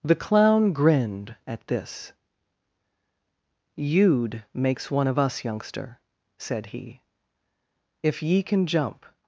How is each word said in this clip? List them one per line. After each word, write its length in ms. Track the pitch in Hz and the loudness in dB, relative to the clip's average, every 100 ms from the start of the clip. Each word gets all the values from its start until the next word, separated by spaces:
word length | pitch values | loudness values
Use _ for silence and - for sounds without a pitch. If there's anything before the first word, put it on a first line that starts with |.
The 120 | 147 | 2
clown 580 | 165 - 208 214 220 214 | 0 4 4 6 4 2
grinned 640 | 143 151 147 113 98 101 - | 4 4 4 0 -6 -12 -14
at 220 | - 113 - | -12 -12 -4
this. 460 | 117 80 - - _ _ _ _ _ _ _ _ _ _ _ _ _ _ _ _ | -6 -6 -16 -18 _ _ _ _ _ _ _ _ _ _ _ _ _ _ _ _
"You'd 680 | - 147 170 202 131 117 120 - | -8 0 4 4 4 0 -6 -10
makes 360 | - 131 131 - | -2 -2 -2 -2
one 180 | 139 135 | 0 2
of 100 | 131 | 2
us, 240 | 135 - | 0 -2
youngster," 560 | 117 107 - 107 110 120 _ _ _ _ | -6 -6 -8 -12 -12 -16 _ _ _ _
said 280 | - 113 107 | -8 -6 -6
he, 340 | 120 113 113 _ _ _ _ _ _ _ _ _ _ | -12 -12 -18 _ _ _ _ _ _ _ _ _ _
"if 220 | 156 143 | -2 -2
ye 200 | 156 185 | 0 0
can 220 | 190 196 | 2 0
jump. 400 | 170 165 127 - - _ | 2 0 -2 -8 -20 _